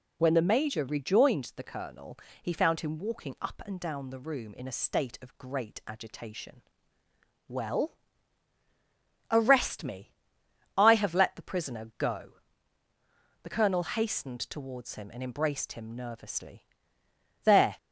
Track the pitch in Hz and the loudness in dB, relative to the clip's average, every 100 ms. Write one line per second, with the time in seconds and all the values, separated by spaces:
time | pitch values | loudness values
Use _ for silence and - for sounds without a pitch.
0 | _ _ 160 165 175 240 302 175 131 147 | _ _ 4 6 6 2 2 -2 -2 -2
1 | - 196 277 175 123 - - 110 85 67 | 2 6 6 4 -4 -10 -8 -8 -8 -10
2 | 71 120 - - - 165 175 160 151 156 | -14 -14 -18 -8 -6 2 2 2 -2 -4
3 | 208 226 - - - - - 185 170 143 | -6 -6 -10 -8 -8 -8 -8 -6 -4 -6
4 | 135 131 143 147 110 104 127 - - 175 | -6 -8 -6 -6 -8 -10 -8 -6 -2 -2
5 | 131 - 127 _ 127 135 110 - - 110 | -2 -8 -16 _ -6 -4 -4 -10 -12 -12
6 | 113 - 113 107 - 123 _ _ _ _ | -12 -10 -10 -10 -14 -18 _ _ _ _
7 | _ _ _ _ _ 123 110 135 311 _ | _ _ _ _ _ -6 -2 -2 -2 _
8 | _ _ _ _ _ _ _ _ _ _ | _ _ _ _ _ _ _ _ _ _
9 | _ _ _ 226 220 262 - - 139 95 | _ _ _ 2 6 4 4 -6 -8 -8
10 | - _ _ _ _ _ _ - 214 226 | -14 _ _ _ _ _ _ 6 6 6
11 | 196 175 190 - - 185 - 113 113 _ | 4 4 2 2 -4 -4 -4 -8 -10 _
12 | 131 101 85 _ _ _ _ _ _ _ | -2 -2 -10 _ _ _ _ _ _ _
13 | _ _ _ _ - - 208 180 175 - | _ _ _ _ -8 2 2 2 0 0
14 | 220 - 135 123 - 156 135 127 - - | 0 -2 -6 -8 -8 -8 -8 -8 -10 -10
15 | 104 120 127 123 156 143 - - 110 117 | -10 -6 -6 0 -2 -2 -8 -8 -8 -8
16 | 123 117 107 - 78 - _ _ _ _ | -8 -10 -10 -10 -10 -16 _ _ _ _
17 | _ _ _ _ - 202 117 101 _ | _ _ _ _ 6 8 6 0 _